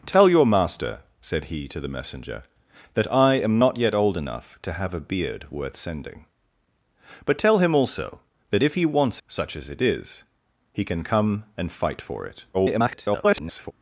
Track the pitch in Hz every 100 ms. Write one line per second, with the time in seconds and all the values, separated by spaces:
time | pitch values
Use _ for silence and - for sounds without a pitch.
0 | - 190 196 170 127 101 87 - 62 53
1 | _ _ - 80 71 78 69 80 69 65
2 | 65 69 - 55 - _ _ - - -
3 | 107 131 135 135 107 110 127 - 117 104
4 | 104 87 69 60 - - - 85 95 87
5 | 73 98 73 55 69 71 69 - 87 78
6 | 62 - - _ _ _ _ _ _ _
7 | - - - 143 214 214 175 151 123 -
8 | 53 - _ _ _ 101 147 185 165 147
9 | 135 - _ - 76 78 71 71 123 67
10 | - - _ _ _ _ _ - 98 85
11 | 80 110 107 101 - - 87 - 78 67
12 | - 57 50 - - 92 95 113 107 -
13 | - 101 104 101 85 - - _